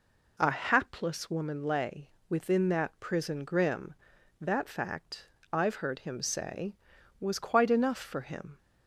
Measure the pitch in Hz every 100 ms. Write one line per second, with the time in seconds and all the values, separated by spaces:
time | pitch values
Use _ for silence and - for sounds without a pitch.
0 | _ _ _ _ 151 139 - 233 - -
1 | 170 156 - 160 156 147 147 147 123 -
2 | 143 _ _ 160 - 185 185 170 156 _
3 | - 175 156 147 139 175 175 123 - -
4 | - _ _ _ 156 220 - - 101 -
5 | _ - - _ _ 160 190 - 143 135
6 | - 127 147 - - - 196 - _ -
7 | - _ 196 190 - 233 233 233 254 247
8 | - 143 127 - - 143 _ _